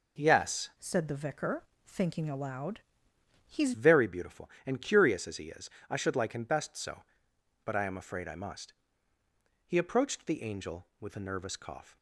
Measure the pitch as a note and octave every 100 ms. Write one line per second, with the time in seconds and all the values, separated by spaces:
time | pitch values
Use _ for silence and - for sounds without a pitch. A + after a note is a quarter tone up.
0 | _ - D3 B2+ F2+ - - _ - F#3+
1 | D3+ C#3+ D3 - A#2+ D4 _ _ _ -
2 | F3 - D#3 C#3 C#3 C3 D3+ A3+ _ _
3 | _ _ _ _ _ - C#4 A#3 C#3 D#3+
4 | A2 F2+ E2+ - - - - C3 - G#3
5 | E3 F2+ - - D#2 - - - - C#3
6 | D#3+ C3+ A2 A#2 A#2 D#3 - - - -
7 | _ _ _ _ _ _ - G#2+ G2 F#2
8 | - F#2 E2+ D#2+ F#2+ - - _ _ _
9 | _ _ _ _ _ _ _ F3 F3 A#3+
10 | C#4 - - D#3+ A2+ G2 F2+ E2+ - _
11 | G2+ G#2+ F#2+ F#2+ F#2 - - C#2 - _